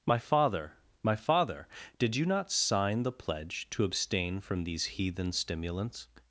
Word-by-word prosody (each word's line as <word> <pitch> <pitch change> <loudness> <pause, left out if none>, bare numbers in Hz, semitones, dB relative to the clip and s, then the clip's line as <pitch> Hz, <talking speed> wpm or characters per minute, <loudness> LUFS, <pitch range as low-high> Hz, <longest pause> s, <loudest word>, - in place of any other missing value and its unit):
"My 120 - +4
father! 120 - +2 0.3
my 110 0 +3
father! 155 +10 +2 0.3
did 120 -2 +2
you 150 +4 +2
not 195 +1 0
sign 100 - +3
the 130 - -1
pledge 80 -9 -6
to - - 0
abstain 90 0 0
from 95 -3 -4
these 85 -1 -3
heathen 95 -1 -2
stimulants?" 85 - -3
100 Hz, 150 wpm, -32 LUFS, 85-125 Hz, 0.3 s, My